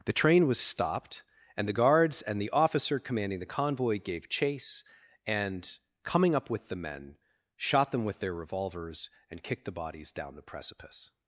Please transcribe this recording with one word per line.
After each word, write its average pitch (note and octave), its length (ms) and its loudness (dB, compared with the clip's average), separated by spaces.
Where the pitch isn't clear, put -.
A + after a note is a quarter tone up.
The A2 80 -2
train E3 340 6
was B2 120 2
stopped - 640 -2
and G2+ 120 -2
the G#2 60 -2
guards D3 500 6
and G#2 200 -2
the G#2 100 -4
officer D3 480 2
commanding G2+ 400 -2
the F2+ 60 -6
convoy B2+ 540 0
gave F2 300 -6
chase, - 560 -4
and, G2+ 520 -4
coming F3 320 4
up - 140 0
with A2 200 -4
the G#2 60 -4
men, C#2+ 420 -10
shot - 340 2
them A#2 140 -2
with G#2 140 -4
their F#2 160 -4
revolvers E2+ 760 -6
and E2+ 140 -14
kicked - 220 -6
the G2+ 60 -6
bodies D#2+ 400 -8
down C#2+ 240 -10
the C#2+ 80 -16
precipice. - 680 -12